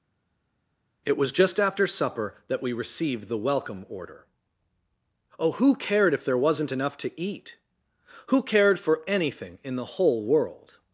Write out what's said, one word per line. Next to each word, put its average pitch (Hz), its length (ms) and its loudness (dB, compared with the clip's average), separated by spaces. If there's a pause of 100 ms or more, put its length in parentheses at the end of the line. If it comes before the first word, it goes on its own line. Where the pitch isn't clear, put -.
(1040)
It 139 140 0
was 135 140 0
just 185 280 2
after 196 260 2
supper 117 480 -4 (140)
that 127 140 -2
we 123 100 -2
received 117 560 -4
the 113 80 -4
welcome 110 540 -4
order. 82 340 -14 (1120)
Oh, 160 140 0
who 262 220 2
cared 196 400 2
if - 100 -6
there 127 140 0
wasn't 139 340 0
enough 135 260 -4
to 135 220 -8
eat? - 380 -8 (680)
Who 262 140 4
cared 202 380 4
for 156 280 0
anything 143 560 -4
in 127 140 -6
the 123 220 -8
whole 123 260 2
world? 107 540 0 (140)